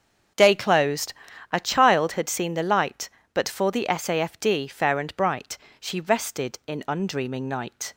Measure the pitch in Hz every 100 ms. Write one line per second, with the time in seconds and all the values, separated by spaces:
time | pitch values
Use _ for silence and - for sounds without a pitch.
0 | _ _ _ - 202 202 - 165 143 147
1 | - - - - - 175 - - 262 170
2 | 160 - 160 - 175 165 175 202 151 -
3 | - _ _ - - - 196 214 - 180
4 | - 165 165 - 220 170 139 - 151 143
5 | 147 - 190 135 - - - _ - 180
6 | 170 226 - - 127 - - 151 - 156
7 | 190 143 127 131 131 135 117 _ -